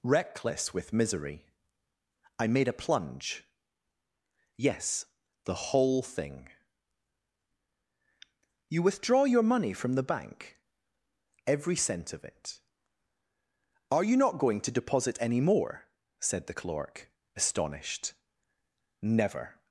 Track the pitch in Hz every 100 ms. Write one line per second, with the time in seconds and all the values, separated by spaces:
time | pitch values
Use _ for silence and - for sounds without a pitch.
0 | 123 151 - - - 73 - 92 - 110
1 | 113 95 71 76 _ _ _ _ _ _
2 | _ _ _ - 110 127 123 - - 139
3 | 76 65 - - _ _ _ _ _ _
4 | _ _ _ _ _ - 127 - - -
5 | - _ _ _ - 90 - 135 131 131
6 | 127 - 73 67 64 - _ _ _ _
7 | _ _ _ _ _ _ _ _ _ _
8 | _ _ - _ _ _ _ 160 175 -
9 | - 254 277 240 220 247 131 92 123 131
10 | 127 131 64 - - _ _ _ _ _
11 | _ _ _ _ - 147 175 175 - 90
12 | 82 - - _ - - _ _ _ _
13 | _ _ _ _ _ _ _ _ _ 151
14 | 208 254 262 151 135 104 - 117 - 131
15 | 123 - 117 120 151 202 80 - _ _
16 | _ _ - 92 - - 92 76 71 -
17 | - _ _ - - - 78 73 - -
18 | - _ _ _ _ _ _ _ _ _
19 | 104 113 101 64 62 - _